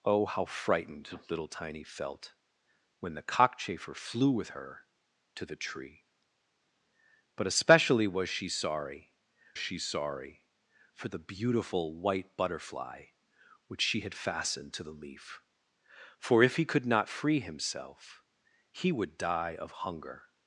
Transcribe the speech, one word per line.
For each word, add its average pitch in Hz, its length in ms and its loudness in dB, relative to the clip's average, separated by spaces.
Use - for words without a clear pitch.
Oh, 104 220 4
how 98 200 -2
frightened 85 720 -2
little 80 180 -4
Tiny 78 360 -10
felt - 500 -10
when 87 140 -8
the 76 80 -10
cockchafer - 720 2
flew 131 380 2
with 104 180 0
her 67 360 -14
to - 100 -6
the 78 100 -8
tree! 69 500 -10
But 98 120 -2
especially 123 600 8
was 90 200 0
she 92 220 -6
sorry 76 640 -4
she - 240 -6
sorry 71 680 -6
for - 160 -8
the 92 100 -6
beautiful 95 760 0
white 95 460 -2
butterfly 71 680 -4
which - 140 -8
she - 200 0
had 101 120 -8
fastened 76 600 -4
to - 100 -8
the 78 100 -8
leaf, 73 480 -14
for 117 240 8
if 127 140 6
he 165 100 2
could 131 180 2
not 113 240 2
free 151 300 0
himself 69 840 -10
he - 200 0
would 95 280 -2
die 85 380 0
of 80 140 -10
hunger. 73 560 -8